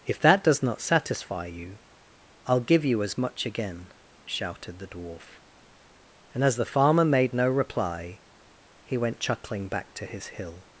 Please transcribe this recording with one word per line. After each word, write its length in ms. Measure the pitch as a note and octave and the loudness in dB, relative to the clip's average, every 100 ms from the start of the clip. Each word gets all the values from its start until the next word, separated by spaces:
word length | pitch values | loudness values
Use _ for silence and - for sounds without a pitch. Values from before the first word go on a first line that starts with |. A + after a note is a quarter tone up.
"If 140 | - - | -4 4
that 220 | D3+ F#3+ | 6 6
does 200 | - C#3+ | 4 4
not 180 | B2+ A2 | 0 -2
satisfy 640 | - E3 - - - F2+ F2 | 2 2 2 -6 -4 -8 -6
you, 320 | E2+ F2 G2 - - - - - - | -10 -12 -14 -20 -20 -20 -20 -20 -14
I'll 160 | - B2+ | 0 0
give 220 | A#2+ E3 | 4 4
you 200 | D3 A2+ | 4 0
as 140 | G#2 - | 0 -2
much 280 | B2+ - | -4 -4
again," 460 | A2+ G#2 G#2 F2 F2+ - - - | -6 -4 -6 -8 -14 -20 -20 -20
shouted 540 | - - F#2 - - F2+ | -8 -6 -6 -8 -12 -14
the 80 | F#2+ | -12
dwarf; 520 | F2 E2+ E2 - - - - - - - - - - - | -10 -10 -12 -16 -20 -20 -20 -20 -20 -20 -20 -20 -20 -10
and 100 | B2+ | 0
as 120 | C3+ | 2
the 100 | A#2+ | 2
farmer 400 | A2+ C3+ C#3 E3 | 0 4 4 6
made 280 | D#3+ C3+ B2+ | 4 4 2
no 140 | B2 B2+ | 2 0
reply, 760 | C3+ C3 - F#2 E2+ F2 G2 - - - - - - | 0 -2 -2 -4 -4 -10 -14 -20 -20 -20 -20 -20 -20
he 140 | - B2+ | -6 -2
went 220 | A#2 - | -2 -2
chuckling 500 | - A#2 - G#2 G2 | -4 -4 -4 -8 -4
back 240 | G#2 - | -6 -8
to 140 | - G2 | -12 -10
his 200 | G2 - | -10 -10
hill. 380 | - F2+ F2 - - | -10 -10 -12 -20 -20